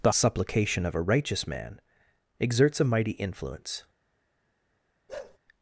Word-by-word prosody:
The - - +6
supplication 105 -5 +2
of 85 - -4
a 80 - 0
righteous 105 - +1
man - - -9 0.6
exerts 135 +6 +4
a 155 - +6
mighty 110 -3 +1
influence. 90 -11 -7
110 Hz, 105 wpm, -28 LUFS, 95-130 Hz, 0.6 s, The